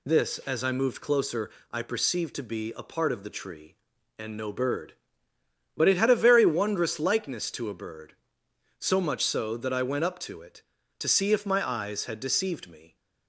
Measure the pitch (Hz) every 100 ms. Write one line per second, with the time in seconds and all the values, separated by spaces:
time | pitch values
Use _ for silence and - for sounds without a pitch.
0 | - 156 117 - - 127 131 127 135 -
1 | - 143 123 120 104 - _ 117 113 120
2 | - 180 156 - 113 113 110 - - -
3 | 156 113 98 - 98 80 78 _ _ _
4 | _ - 110 107 107 101 127 98 78 _
5 | _ _ _ _ _ _ _ - 170 180
6 | 233 226 226 240 202 156 202 190 165 -
7 | 165 220 180 117 - - 113 92 95 80
8 | 78 _ _ _ _ _ _ _ - 190
9 | 165 127 - 135 110 117 127 127 127 143
10 | 170 - - 87 85 - _ _ _ _
11 | - - 196 208 196 196 127 117 104 101
12 | - 110 127 - 190 165 90 80 82 _
13 | _ _